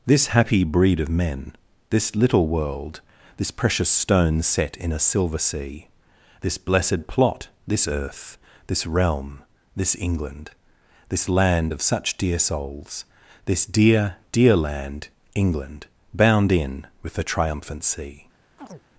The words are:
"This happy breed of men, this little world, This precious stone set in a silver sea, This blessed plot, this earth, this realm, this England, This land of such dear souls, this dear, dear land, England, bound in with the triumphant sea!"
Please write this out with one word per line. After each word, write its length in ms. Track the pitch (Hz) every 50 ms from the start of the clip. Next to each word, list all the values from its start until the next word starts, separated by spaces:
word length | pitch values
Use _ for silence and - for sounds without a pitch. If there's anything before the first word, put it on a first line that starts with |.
| _
"This 220 | 120 139 143 -
happy 360 | - - 120 113 - 117 95 90
breed 360 | 80 76 87 92 95 90 80
of 100 | 76 73
men, 440 | 82 87 90 82 69 67 65 - - _ _ _ _ _ _ _
this 260 | 110 110 - - -
little 320 | 104 117 127 - 98 85
world, 540 | 78 80 80 76 71 69 71 73 76 80 - _ _ _ _ - - _
This 140 | - - -
precious 380 | _ - - 110 - - 92 -
stone 540 | - - - - 98 92 85 80 78 80 80
set 340 | - - - 78 71 -
in 140 | - - 85
a 80 | 78 76
silver 380 | - - - 101 92 85 78
sea, 520 | 78 - - - 76 71 69 71 76 - _ _ _ _ _ _ _ _ _ _ _
This 160 | - 92 -
blessed 520 | - _ - 92 92 90 - 98 85 -
plot, 400 | - - - 131 110 85 - - - _ _ _
this 220 | - 101 107 -
earth, 500 | - 73 71 69 67 - - - - - _ _ _ - _ _
this 180 | - 95 - -
realm, 560 | 82 80 90 92 85 78 71 67 69 71 67 - _ _ _ _ _ _
this 200 | 98 95 87 -
England, 560 | - 98 87 85 76 76 65 71 73 76 - _ _ _ _ _ _ _ _ _ _ _
This 200 | - - 90 -
land 460 | - 90 92 95 92 87 82 80 80
of 100 | 78 73
such 360 | - - 123 101 - - -
dear 220 | - 101 90 87 82
souls, 680 | - - 87 73 71 69 71 73 73 - - - - _ _ _ _ _ - _ _
this 200 | - 95 - -
dear, 520 | - - 107 107 113 113 107 104 101 - _ _ _
dear 260 | - 117 123 123 107
land, 520 | 87 76 73 73 71 69 69 71 73 - - _ _ _ _ _
England, 540 | 104 98 92 82 73 67 67 73 73 - _ _ _ _ _ -
bound 380 | 87 107 113 110 104 101 92
in 360 | 95 85 73 67 67 69 - - _ _ -
with 120 | 80 -
the 80 | - 80
triumphant 600 | - - 87 82 80 76 73 - - 76 73 -
sea!" 400 | - - - 73 71 69 73 _ _ _ _ _ _ _ _ 285 220 185 139 _ _ _